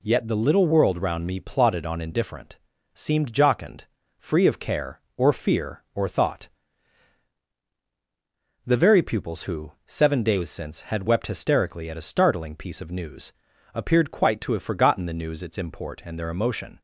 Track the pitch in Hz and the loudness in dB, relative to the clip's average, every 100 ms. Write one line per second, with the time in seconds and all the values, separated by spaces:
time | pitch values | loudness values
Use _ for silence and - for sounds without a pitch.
0 | 104 117 113 107 120 185 175 160 110 87 | 2 0 0 0 2 2 4 4 4 2
1 | 90 85 85 92 - - 120 92 80 82 | -2 -2 -2 -4 -4 2 2 2 -4 -4
2 | 82 107 113 73 - - _ _ _ - | -2 -4 -4 -10 -16 -20 _ _ _ -8
3 | - 151 139 113 143 113 - - - _ | -2 0 0 4 4 2 -6 -14 -20 _
4 | _ _ - 160 185 - - 82 67 - | _ _ 0 4 4 2 -4 -4 -4 -12
5 | _ - 131 - - 110 71 - _ - | _ 2 2 2 0 0 -2 -12 _ -4
6 | 98 - 104 - - _ _ _ _ _ | -2 0 0 -2 -20 _ _ _ _ _
7 | _ _ _ _ _ _ _ _ _ _ | _ _ _ _ _ _ _ _ _ _
8 | _ _ _ _ _ _ - 120 180 208 | _ _ _ _ _ _ 0 4 6 6
9 | - 107 87 82 - 80 76 _ _ - | 4 -2 -2 -6 -6 -6 -8 _ _ 2
10 | 147 139 107 98 85 - 78 - - 110 | 2 4 2 0 0 -4 -6 -8 -4 -4
11 | 95 117 - 98 - 143 90 87 82 80 | 0 0 0 -2 0 0 0 -6 -8 -6
12 | - - 185 98 80 78 92 - 82 90 | -4 2 2 2 -6 -8 -8 -8 -6 -6
13 | 80 69 - _ _ _ _ 120 - 165 | -8 -10 -14 _ _ _ _ -8 2 2
14 | 151 - 123 107 - 107 - 92 135 - | 2 0 0 0 -2 -4 -2 2 2 2
15 | 87 82 80 80 85 - 85 - 78 - | -4 -4 -4 -6 -6 -6 -6 -8 -10 -10
16 | 85 82 82 87 117 113 - - | -10 -6 -4 -2 -2 -2 -10 -16